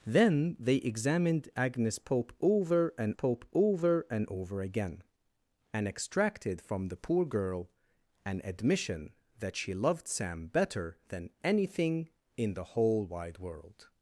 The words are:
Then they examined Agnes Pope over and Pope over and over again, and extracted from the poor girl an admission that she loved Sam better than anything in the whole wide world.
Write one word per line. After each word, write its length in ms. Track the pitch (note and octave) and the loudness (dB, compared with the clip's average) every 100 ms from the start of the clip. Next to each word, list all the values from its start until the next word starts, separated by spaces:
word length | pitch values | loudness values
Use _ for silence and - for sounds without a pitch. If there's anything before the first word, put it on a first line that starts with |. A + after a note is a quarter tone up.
Then 500 | A2 C#3 A3+ D3 E3 - | 2 6 6 6 2 -2
they 180 | A#2 C3+ | 0 2
examined 720 | B2+ A2 B2+ E3+ E3+ D#3+ - | 0 -2 0 2 2 2 -2
Agnes 440 | - B2+ B2 A2+ - | -2 -2 0 -2 -2
Pope 340 | - B2+ A#2+ - | -2 -2 -2 0
over 520 | F3 G#3 E3+ E3+ E3 - | 2 4 4 2 2 0
and 160 | G#2+ | -4
Pope 340 | - C3+ A#2+ - | 0 0 0 0
over 520 | D#3+ G#3 F#3 E3+ E3+ - | 2 4 4 2 2 0
and 160 | A2 G#2+ | -4 -2
over 320 | F#2+ F2+ G2 | -6 -6 -6
again, 420 | F#2+ G#2+ G2 E2 - _ _ _ _ _ _ | -4 -2 -4 -6 -18 _ _ _ _ _ _
and 140 | A2 G2+ | -4 -4
extracted 760 | - - F#3 G#3 - A2 F2+ | -4 -4 0 0 -2 -6 -6
from 260 | - G2 F#2 | -4 -4 -4
the 100 | F2+ | -6
poor 280 | - F3 | 0 0
girl 440 | E3 A2+ F#2+ F2+ F2 _ _ _ _ _ | 2 0 -2 -4 -8 _ _ _ _ _
an 160 | G2 F#2+ | -6 -6
admission 680 | G2 F2 A2+ F#3 - E2+ D2+ _ _ _ | -6 -2 2 2 0 -6 -8 _ _ _
that 180 | G2 - | -8 -6
she 180 | - | -6
loved 320 | F#2+ C3 E3+ - | 0 0 0 -6
Sam 400 | - F#2+ E2 E2 | -6 -4 -6 -2
better 500 | D#3+ F#3+ - E2 - _ | 0 0 -4 -8 -12 _
than 220 | F#2 F2 _ | -10 -10 _
anything 680 | E3 G#3 F#3+ - E3 E3 D#3+ _ _ - | 0 0 0 0 0 0 -6 _ _ -4
in 180 | A2 | -2
the 80 | F#2 | -2
whole 420 | E2+ A#2 A2+ A2 | -4 2 2 2
wide 340 | F#2+ F2 E2+ F2 | -2 -6 -10 -10
world. 500 | F#2 D#2+ E2 - - _ | -12 -12 -16 -20 -20 _